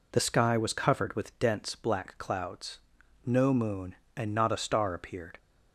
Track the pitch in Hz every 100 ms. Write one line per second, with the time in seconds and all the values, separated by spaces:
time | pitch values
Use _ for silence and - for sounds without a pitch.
0 | _ 123 - 139 117 117 110 - - 135
1 | 95 110 - _ 120 104 - - 117 98
2 | - - - 98 90 - - - _ _
3 | _ _ - 123 135 131 110 95 92 -
4 | _ - 107 107 113 104 - 113 104 85
5 | - 92 85 - _ _ _